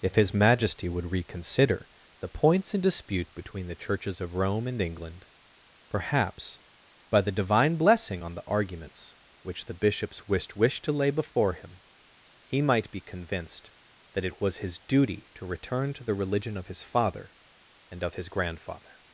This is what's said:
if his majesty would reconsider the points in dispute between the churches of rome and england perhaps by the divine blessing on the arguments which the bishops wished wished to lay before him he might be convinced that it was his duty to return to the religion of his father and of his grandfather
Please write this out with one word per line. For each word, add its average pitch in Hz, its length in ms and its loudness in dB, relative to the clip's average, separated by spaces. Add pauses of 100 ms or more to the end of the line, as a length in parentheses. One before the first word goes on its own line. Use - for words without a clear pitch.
if 98 140 -2
his 104 180 6
majesty 107 560 4
would 87 220 -4
reconsider 92 760 0 (340)
the - 60 -8
points 175 460 4
in 196 80 0
dispute 104 540 0
between 90 320 -8
the 87 80 -6
churches 98 440 -4
of 87 140 -6
rome 98 320 0
and 123 160 -2
england 82 460 -6 (640)
perhaps - 720 -2 (520)
by 107 100 6
the 98 100 -2
divine 107 440 4
blessing 160 480 2
on 85 140 -8
the - 100 -10
arguments 92 680 -4 (260)
which - 240 -8
the 90 80 -10
bishops - 540 0
wished 98 280 -2
wished 113 300 2
to 147 80 0
lay 143 180 2
before 120 420 0
him - 280 -14 (600)
he 139 180 -2
might 123 300 2
be 98 80 -8
convinced 87 720 -8 (420)
that 95 120 0
it 87 140 -4
was 98 180 0
his 90 220 -6
duty 131 540 2
to - 120 -12
return 127 480 -4
to - 100 -12
the 113 100 0
religion 101 420 -2
of 92 120 -6
his - 160 -10
father - 520 -2 (540)
and 90 140 -8
of 87 120 -4
his 87 140 -8
grandfather 85 720 -6 (120)